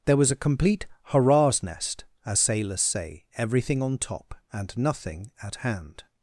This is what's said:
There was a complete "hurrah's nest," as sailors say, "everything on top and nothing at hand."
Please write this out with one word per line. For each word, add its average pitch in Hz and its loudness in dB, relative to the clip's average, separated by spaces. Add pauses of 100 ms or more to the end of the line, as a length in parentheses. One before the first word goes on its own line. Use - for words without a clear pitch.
There 139 6
was 139 4
a 143 0
complete 156 0 (200)
"hurrah's 139 4
nest," - -8 (200)
as 104 -2
sailors 104 0
say, 80 -4 (100)
"everything 123 0
on 131 -2
top - -10 (180)
and 101 -8
nothing 117 -4 (120)
at 98 -10
hand." 90 -8 (180)